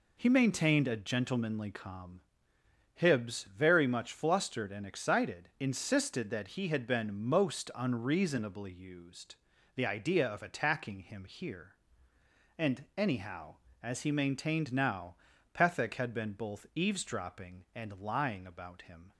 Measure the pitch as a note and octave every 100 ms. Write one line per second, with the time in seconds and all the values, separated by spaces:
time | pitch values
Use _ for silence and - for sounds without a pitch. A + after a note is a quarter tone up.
0 | _ _ A#3+ C4 A#3 - D#3+ D3+ B2+ A2
1 | F#2+ B2 B2 B2+ A2+ A2 G#2 - G2 F#2
2 | F2+ F2+ _ _ _ _ _ _ _ -
3 | F3 C3+ A#2 - - G2 D#3 F3 C3+ A#2+
4 | A2 - D#3 F#3+ - B2 G2+ G2+ G2 -
5 | - G3+ A#3 F2 F2+ _ C3+ B2+ - C#4
6 | C4 - G#2+ A2 G2+ - F#3+ D3 A#2+ B2
7 | A2 G2+ A#2 E3 G3 - - A2+ B2+ A#2+
8 | A#2+ E3+ F#3+ C3+ G#2+ F#2+ G2 F2+ F#2+ F2+
9 | F2 - - - _ _ _ - A#2+ G#2
10 | G#2 F3+ B2+ G#2 G#2 - D3 D#3 - F#2+
11 | - G#2 F#2+ - F3+ F2+ D#2+ _ _ _
12 | _ _ _ _ _ - D#3 A#2+ - -
13 | G3+ B2 G2+ F2+ D#2 - - - A#2 B2+
14 | D3+ D3 C#3 C3 D#3 D#3+ D3+ B2+ C3+ F#2+
15 | F2 - _ _ _ - F3 E3+ A2+ -
16 | B2 A2+ A2 G2 G#2+ G#2 - D#3 F#3+ F#3+
17 | - G#2+ F2 - F2+ F2+ - A#2 A2 F#2+
18 | G#2+ A#2+ C#3+ G2 F#2 F2 F2+ F2+ - E2
19 | F#2